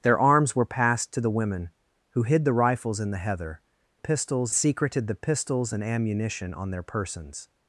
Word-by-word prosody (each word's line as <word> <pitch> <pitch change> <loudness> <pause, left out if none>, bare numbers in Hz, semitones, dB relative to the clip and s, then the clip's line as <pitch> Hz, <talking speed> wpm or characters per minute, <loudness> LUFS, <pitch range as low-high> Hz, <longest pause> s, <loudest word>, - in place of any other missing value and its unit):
Their 120 -2 +5
arms 140 -1 +6
were 125 -2 +3
passed 120 0 +1
to 130 - -3
the 115 - +1
women, 100 -6 -3 0.4
who 120 - 0
hid 155 +7 +3
the 140 -3 +3
rifles 120 -2 +2
in 105 -2 -3
the 100 - -5
heather 85 -5 -6 0.3
pistols 130 -6 -1
secreted 140 0 +2
the 110 - -3
pistols 125 -2 -2
and 105 0 -4
ammunition 110 -4 -3
on 95 +1 -7
their 90 -1 -6
persons. 85 -7 -8
115 Hz, 180 wpm, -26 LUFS, 100-125 Hz, 0.4 s, arms